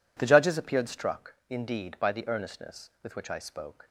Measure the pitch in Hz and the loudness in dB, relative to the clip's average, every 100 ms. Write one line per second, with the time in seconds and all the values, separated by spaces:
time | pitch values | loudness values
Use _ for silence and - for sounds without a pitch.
0 | _ - 120 147 165 160 - 135 120 - | _ -6 8 8 8 -2 0 -2 -2 -4
1 | 95 - - _ _ 123 117 113 92 - | -4 -4 -12 _ _ -8 -4 -6 -6 -2
2 | 104 104 120 110 92 - - - - _ | -2 -2 -4 -4 -6 -12 -16 -16 -20 _
3 | 113 - - 82 - - 76 - - | -12 -12 -8 -10 -10 -12 -12 -14 -20